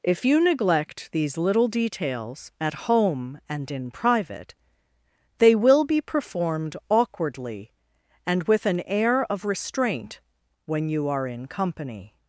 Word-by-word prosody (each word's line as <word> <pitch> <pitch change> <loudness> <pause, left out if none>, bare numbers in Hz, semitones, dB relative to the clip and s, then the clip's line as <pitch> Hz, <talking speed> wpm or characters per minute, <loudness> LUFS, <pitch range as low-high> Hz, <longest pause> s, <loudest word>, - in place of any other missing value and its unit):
If 180 +6 0
you 295 +5 +5
neglect 195 - +1
these 150 -4 -2
little 200 +8 +3
details 150 - -4
at 155 -1 -4
home 165 - +1
and 145 -1 -6
in 130 -3 -7
private, 230 - -1 0.9
they 230 0 +9
will 265 +7 +6
be 305 +1 +1
performed 170 - -3
awkwardly 145 - -1 0.5
and 180 0 0
with 215 +2 +3
an 185 -4 +1
air 230 +7 +1
of 205 -1 -5
restraint 205 - -3 0.4
when 155 0 -3
you 150 -2 -2
are 135 -2 -2
in 125 +1 -10
company. 135 - -6
175 Hz, 130 wpm, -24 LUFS, 145-225 Hz, 0.9 s, they